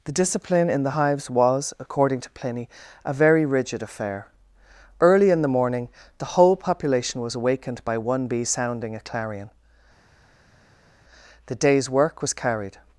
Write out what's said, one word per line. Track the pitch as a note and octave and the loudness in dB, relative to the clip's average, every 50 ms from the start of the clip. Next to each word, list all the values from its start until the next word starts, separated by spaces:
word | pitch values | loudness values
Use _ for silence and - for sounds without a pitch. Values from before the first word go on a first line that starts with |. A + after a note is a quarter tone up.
| _ | _
The | - | -4
discipline | C#3 F#3 F#3 F3+ - G3 - - F3+ F3 E3+ E3+ | -2 -2 -2 0 -2 -6 -4 0 2 2 2 2
in | - C#3+ | 0 -2
the | C3+ C3+ C3+ | -2 -2 -2
hives | D#3 D3 C#3+ C#3+ C#3 - - | 0 0 0 0 -2 -6 -2
was, | B2 B2 B2 B2 C3 C#3 C#3+ - - - | 2 2 4 4 2 0 -4 -8 -12 -14
according | C3 _ - C#3+ C#3 C3+ C3+ B2 | -16 _ 2 4 4 4 2 -4
to | - - | -8 -14
Pliny, | _ - - B2+ A#2+ A#2+ A#2+ _ - - - - - - _ | _ -10 -8 -8 -8 -8 -12 _ -16 -20 -20 -20 -20 -12 _
a | C#3+ | -8
very | C#3 C3+ D#3 D#3 D#3+ D#3+ D#3 | 2 4 6 6 6 4 4
rigid | C#3 C3+ C3 A#2+ - - A2 | 2 0 0 0 -2 -6 -8
affair. | A2 - - - A2+ G2+ G2 G2 - _ _ _ _ _ _ _ _ _ - - - _ - - | -10 -10 -8 -6 -4 -4 -4 -6 -10 _ _ _ _ _ _ _ _ _ -20 -20 -20 _ 0 4
Early | E3+ F3 F#3+ G3 G3+ G3 | 4 6 6 6 4 4
in | F3+ E3 | 4 2
the | D3+ C#3 B2+ | 0 0 0
morning | B2+ B2+ B2 B2 B2 A#2+ B2 _ - - _ _ _ | 0 0 0 -2 -4 -8 -10 _ -20 -20 _ _ _
the | C3+ - - | -12 -4 4
whole | F#3 F3+ F3+ F#3+ | 6 6 6 6
population | F#3 - G3 F3 - - D3 C3 B2 A#2+ - - C3 | 2 -2 -4 -4 -2 0 0 0 0 -2 -4 -8 -6
was | A#2 A#2 - | -8 -6 -6
awakened | A#2+ A#2 B2 C3+ C3+ - C3+ B2 A2 | -2 0 0 -2 -2 -4 -10 -10 -8
by | _ A#2+ A2+ | _ -6 -6
one | A2+ A2 A#2 B2+ C3 C3 A#2 | -4 -2 -2 -2 -2 -2 -4
bee | B2 A#2+ A#2+ | -4 -4 -2
sounding | - - - B2 A#2+ A#2+ A#2 A#2 A2 A2 | -4 -4 -4 -4 -6 -6 -8 -8 -10 -10
a | A2 | -12
clarion. | _ - - A#2 A2 A2 G#2+ G2 G2+ G#2+ _ _ _ _ _ _ _ _ _ _ _ _ _ _ _ _ _ _ _ _ _ _ _ _ _ _ _ _ _ _ _ _ - - - - - _ _ | _ -10 -8 -8 -8 -8 -10 -12 -14 -16 _ _ _ _ _ _ _ _ _ _ _ _ _ _ _ _ _ _ _ _ _ _ _ _ _ _ _ _ _ _ _ _ -20 -20 -20 -20 -20 _ _
The | - C3 | -12 -4
day's | - - C#3+ C#3 C#3 B2 C3 | 0 2 4 4 2 0 0
work | B2+ C3+ D3 D#3+ - - | 0 0 0 0 -2 -8
was | - C3+ - | -8 -8 -8
carried | - - B2+ A2+ G#2+ G2+ G2 - - _ _ _ | -4 -4 -4 -4 -4 -8 -12 -14 -18 _ _ _